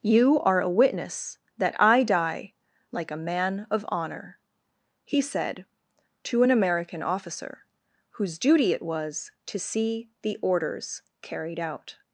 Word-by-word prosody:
"You 240 +7 +6
are 190 -6 +4
a 180 - 0
witness 240 +9 +1 0.2
that - - 0
I 230 +5 +8
die 175 -4 0 0.4
like 165 -2 -6
a 150 - -5
man 180 +5 -2
of 215 0 -1
honor," 165 -2 -6 0.6
he 290 - +1
said 280 +1 -4 0.6
to 240 0 +3
an 250 +1 +7
American 175 -7 +1
officer 180 -2 -5 0.5
whose 185 -7 -5
duty 290 - +5
it - - -5
was 155 -2 -5
to 200 - -6
see 225 +4 -3
the 215 -1 -3
orders 175 -4 -2 0.2
carried 165 +1 -7
out. 165 -2 -7
190 Hz, 140 wpm, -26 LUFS, 170-225 Hz, 0.6 s, I